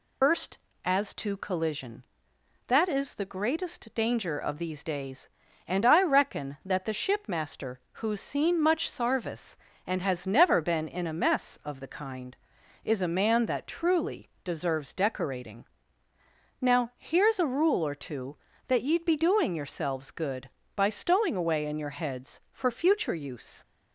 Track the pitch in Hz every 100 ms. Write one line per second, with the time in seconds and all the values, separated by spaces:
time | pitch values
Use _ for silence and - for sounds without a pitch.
0 | _ _ 269 330 - - _ _ - 190
1 | 208 - 208 202 - 175 160 147 120 117
2 | - _ _ _ _ _ - 254 339 277
3 | 277 - 190 185 208 320 359 - - -
4 | 220 240 185 147 - 147 170 151 - 143
5 | 135 131 - _ _ _ - 190 233 320
6 | 370 269 277 165 139 139 185 185 - 214
7 | - 403 - 170 151 - 135 127 _ -
8 | 220 208 - 285 320 349 311 320 - -
9 | 240 262 180 113 - - - _ - 185
10 | 190 175 190 220 359 196 170 165 156 175
11 | 170 160 269 294 - - 147 135 135 -
12 | 139 131 127 - _ _ _ - - 208
13 | 175 175 208 233 214 139 - - 339 359
14 | 170 117 - _ - 165 170 160 143 -
15 | 208 - 156 127 117 113 - _ _ _
16 | _ _ _ _ _ _ 254 247 233 _
17 | - 339 427 427 302 262 320 220 156 143
18 | - 143 127 - _ _ - 254 247 330
19 | 330 311 330 415 254 165 143 - 147 135
20 | 135 - 151 131 - _ _ - 202 -
21 | - 370 415 196 165 156 151 151 147 135
22 | 156 131 131 - _ - 247 - 349 403
23 | - 170 143 123 - - - _ _